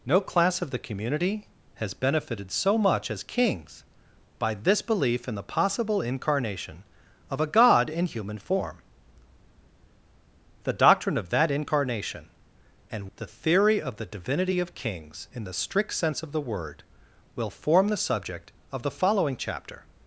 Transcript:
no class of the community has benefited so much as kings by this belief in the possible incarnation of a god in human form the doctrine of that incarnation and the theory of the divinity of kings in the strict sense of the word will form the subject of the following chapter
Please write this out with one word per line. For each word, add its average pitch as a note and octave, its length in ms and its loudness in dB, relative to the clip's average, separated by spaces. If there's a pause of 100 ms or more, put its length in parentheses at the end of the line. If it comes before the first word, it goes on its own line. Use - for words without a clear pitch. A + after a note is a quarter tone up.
no D3+ 140 4
class F3+ 420 2
of C#3+ 100 -4
the C3 80 -4
community D3 680 -2 (260)
has G2+ 180 -4
benefited C3 580 -2
so G#3 260 2
much F3 340 2
as G2+ 120 -4
kings D3+ 640 -4 (540)
by A2 160 0
this D#3+ 260 2
belief C3+ 460 0
in A2+ 80 -2
the G2+ 140 -8
possible G3 520 0
incarnation A#2+ 840 -2 (440)
of C3+ 100 -4
a D#3 80 0
god E3 420 6
in E3+ 180 0
human G#2 320 -6
form F#2 440 -2 (1800)
the C3 100 -2
doctrine D#3+ 440 6
of F#2 120 -4
that C#3+ 220 2
incarnation C3+ 800 -2 (580)
and G2 280 -8
the G#2 100 -8
theory G3+ 520 2
of A#2 180 -6
the A2+ 80 -6
divinity D#3 540 -2
of F3 160 -4
kings E2 560 -8
in A#2 120 -8
the F#2+ 100 -8
strict - 400 -2
sense D#3+ 300 -2
of D3 80 -12
the D3+ 100 -2
word F2+ 420 -6 (520)
will A2+ 160 -2
form F#3 380 2
the G#3+ 80 0
subject G2 540 -4 (200)
of C3 100 -6
the C3+ 100 -2
following F3+ 460 2
chapter - 480 -8 (220)